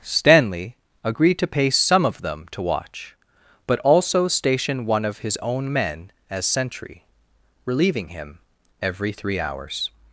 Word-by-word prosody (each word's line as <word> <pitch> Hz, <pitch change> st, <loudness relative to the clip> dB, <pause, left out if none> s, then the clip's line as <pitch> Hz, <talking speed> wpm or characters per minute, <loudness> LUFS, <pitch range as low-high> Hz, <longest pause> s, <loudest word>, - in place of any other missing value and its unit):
Stanley 120 Hz, -, +4 dB, 0.3 s
agreed 155 Hz, +11 st, +2 dB
to 180 Hz, -, 0 dB
pay 140 Hz, -4 st, 0 dB
some 180 Hz, +7 st, +5 dB
of -, -, -2 dB
them -, -, -8 dB
to -, -, -8 dB
watch, -, -, -6 dB, 0.5 s
but -, -, +1 dB
also 180 Hz, +5 st, +4 dB
station 130 Hz, -5 st, 0 dB
one 110 Hz, -1 st, 0 dB
of 105 Hz, -1 st, -4 dB
his 110 Hz, -2 st, -3 dB
own 130 Hz, +3 st, -4 dB
men 90 Hz, -, -3 dB, 0.2 s
as 95 Hz, -1 st, -3 dB
sentry, 130 Hz, +3 st, -3 dB, 0.6 s
relieving 130 Hz, -, 0 dB
him 75 Hz, -4 st, -14 dB, 0.4 s
every 100 Hz, +2 st, -3 dB
three 100 Hz, -2 st, -5 dB
hours. 70 Hz, -4 st, -5 dB
120 Hz, 140 wpm, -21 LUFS, 95-145 Hz, 0.6 s, some